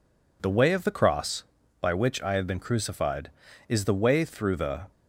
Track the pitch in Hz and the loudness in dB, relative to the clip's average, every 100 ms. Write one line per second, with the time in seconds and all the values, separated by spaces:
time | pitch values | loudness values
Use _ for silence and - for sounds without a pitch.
0 | _ _ _ _ 95 101 143 185 196 - | _ _ _ _ 0 4 4 2 -2 4
1 | 98 71 - - _ _ _ _ 92 87 | 2 2 -6 -8 _ _ _ _ -2 0
2 | 123 - 95 98 92 90 - 120 - 92 | -2 -2 -2 -2 -2 -6 -2 -2 -2 -4
3 | 73 71 78 _ - - - 110 98 98 | -2 -4 -10 _ -20 -20 -4 -2 0 2
4 | 117 151 160 - 101 87 73 71 95 _ | 4 2 0 -2 -2 0 -2 -4 -10 _